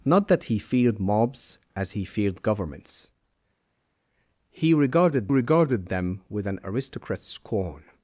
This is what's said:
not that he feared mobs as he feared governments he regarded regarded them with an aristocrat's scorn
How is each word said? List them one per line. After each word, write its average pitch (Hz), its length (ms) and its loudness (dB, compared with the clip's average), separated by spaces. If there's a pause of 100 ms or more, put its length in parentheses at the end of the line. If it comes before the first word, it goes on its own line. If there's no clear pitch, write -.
not 185 260 4
that - 160 2
he 110 120 0
feared 120 420 0
mobs 107 600 0 (160)
as 98 160 -2
he 101 140 -6
feared 101 360 -2
governments 92 680 -4 (1400)
he 160 240 2
regarded 143 560 2
regarded 131 600 2
them 92 420 -2
with 101 160 -4
an 98 200 -4
aristocrat's 104 640 -6
scorn 87 580 -4 (180)